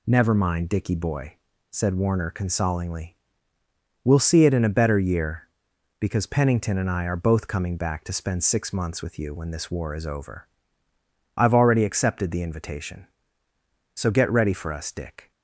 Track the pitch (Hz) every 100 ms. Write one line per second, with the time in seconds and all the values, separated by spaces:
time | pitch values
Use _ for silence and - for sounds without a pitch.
0 | - 123 113 107 90 85 85 98 - 85
1 | 82 73 67 _ _ _ _ - 104 92
2 | 98 95 82 - 95 - 95 87 87 82
3 | 85 _ _ _ _ _ _ _ _ _
4 | 120 135 - 170 151 127 110 101 113 104
5 | 92 87 78 80 _ _ _ _ _ _
6 | 104 110 - - 135 123 - 95 92 90
7 | 87 87 113 113 - 98 90 87 82 78
8 | - 95 - 90 - 110 - 98 85 -
9 | 82 - 76 76 82 80 - 87 80 76
10 | 80 71 69 52 _ _ _ _ _ _
11 | _ _ _ - 117 120 120 113 104 -
12 | 120 - 90 87 85 78 - 76 - -
13 | 92 _ _ _ _ _ _ _ _ -
14 | 117 104 123 117 104 92 80 73 - -
15 | 64 - _ _